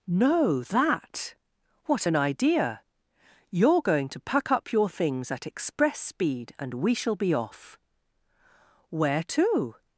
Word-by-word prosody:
"No, 240 - +3
that! 300 - -1 0.5
What 290 - 0
an 170 -2 +1
idea! 250 - +1 0.7
You're 240 - +5
going 150 - +1
to - - -11
pack 280 0 -1
up 260 - +1
your 210 -2 +3
things 140 -8 -3
at 135 +4 -6
express 295 - -1
speed 130 -10 -4
and 130 -4 -7
we 205 - +1
shall 225 -1 -1
be 195 -5 0
off." 115 -7 -5 1.1
"Where 155 -1 0
to?" 345 - +1
190 Hz, 130 wpm, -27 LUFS, -, 1.1 s, You're